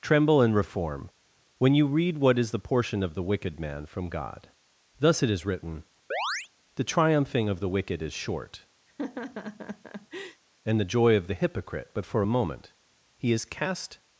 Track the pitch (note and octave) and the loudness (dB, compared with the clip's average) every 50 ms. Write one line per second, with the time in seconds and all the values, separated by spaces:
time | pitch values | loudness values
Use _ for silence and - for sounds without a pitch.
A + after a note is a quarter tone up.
0 | - - D#3 D3 D3+ D3+ D#3 C#3+ B2 A2+ G#2+ G#2 G2 - - G2+ E2+ D#2 C#2+ C#2 | 2 4 4 4 6 6 6 6 6 6 6 4 2 2 -4 -6 -4 -4 -6 -8
1 | E2+ F#2 _ _ _ _ _ _ _ _ _ _ C3 C3 C#3 D3 D3+ C#3 C#3 D#3+ | -10 -14 _ _ _ _ _ _ _ _ _ _ 4 6 6 6 4 4 2 2
2 | E3+ F3+ E3 D3+ C#3 C3 B2 B2 A#2+ A2 A#2+ G#2 - - C3+ B2 A2+ - - G#2 | 2 0 0 4 4 4 6 4 2 0 -2 -6 -2 0 0 0 2 0 -2 -2
3 | F#2+ F2 D#2 F#2+ F2 F#2 G#2 G2 - F#2 D2+ D#2 E2 D2 C#2+ D2 D2+ - - F#2+ | -2 -2 -2 -4 -2 0 -2 0 -2 -6 -6 -4 -6 -6 -6 -8 -10 -10 -8 -8
4 | F2+ E2+ - D#2+ C#2 G#1 - - - - _ _ _ _ _ _ _ _ _ _ | -6 -6 -6 -6 -8 -8 -12 -16 -20 -20 _ _ _ _ _ _ _ _ _ _
5 | C3+ D#3+ E3 - D3 A#2 G#2 F2+ - G2 F#2 F2 - E2 D#2+ D#2 - _ _ _ | 2 2 4 4 2 0 0 0 0 -2 -4 -4 -6 -10 -10 -10 -12 _ _ _
6 | _ _ - - - - - - - - _ _ _ _ _ - C3 - - F3 | _ _ -8 -6 -6 -6 -8 -8 -10 -14 _ _ _ _ _ -6 -6 -2 0 2
7 | D#3+ D#3+ D#3 D3 C#3 - - B2+ A2 G#2 G2 F2 G2 F#2 F#2 G2 F#2 - F#2 D#2 | 4 4 4 2 2 0 0 0 0 0 -2 -2 -2 0 0 -2 -2 -2 -4 -4
8 | D#2+ D2+ - - - - F2+ C#2+ A#1 - - - - _ _ _ _ _ _ - | -4 -8 -8 -8 -6 -6 -6 -6 -8 -12 -18 -20 -20 _ _ _ _ _ _ -10
9 | C4+ - - B3+ A3+ - - A3 - G#3+ G#3 - - - G#3 _ _ - - G3+ | -10 -10 -8 -12 -12 -12 -12 -12 -14 -14 -14 -14 -16 -16 -16 _ _ -18 -18 -18
10 | G3+ _ - F#4 G4 F4+ - _ _ _ _ _ _ A2 A2 A2 G2+ F#2 A#2+ A#2+ | -18 _ -16 -14 -14 -16 -18 _ _ _ _ _ _ 0 0 0 0 0 2 4
11 | A#2 A#2 A2 G2+ E2+ F2+ F#2+ - F3+ E3 - G#2 - - - D2+ - _ _ G#2+ | 6 6 6 4 2 -2 -4 -2 -2 -4 -4 -6 -10 -8 -10 -10 -10 _ _ -8
12 | G2 - - A2+ G2 G#2 A#2+ B2+ A2 D#2+ C2 A#1 - - _ _ _ _ _ _ | -8 -2 -2 0 0 2 0 0 0 -2 -4 -8 -14 -20 _ _ _ _ _ _
13 | _ _ _ _ - A#2+ A2+ A2 - _ - - D#3+ F#3 F#3 - - - - _ | _ _ _ _ -2 0 0 -2 -2 _ -8 -6 -4 -4 -4 -8 -10 -16 -18 _
14 | _ _ _ | _ _ _